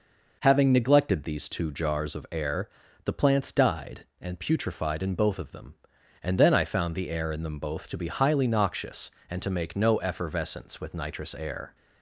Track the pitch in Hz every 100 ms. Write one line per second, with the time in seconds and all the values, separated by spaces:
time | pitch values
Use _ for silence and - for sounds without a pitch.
0 | _ _ _ _ 135 139 139 127 117 143
1 | 143 82 76 76 - - 82 71 78 76
2 | 78 80 - 85 73 80 101 _ _ _
3 | - - 143 139 - - 123 82 - -
4 | - _ 90 90 - 80 - - 78 78
5 | 95 90 107 98 78 - 55 - _ _
6 | _ _ 85 92 156 123 82 98 85 85
7 | 73 82 80 78 80 76 76 78 - 82
8 | 82 - 139 147 127 110 98 - - -
9 | - _ _ 92 98 90 82 98 110 110
10 | 92 - 85 85 85 - - - - 85
11 | 73 73 76 - 78 - - _ _ _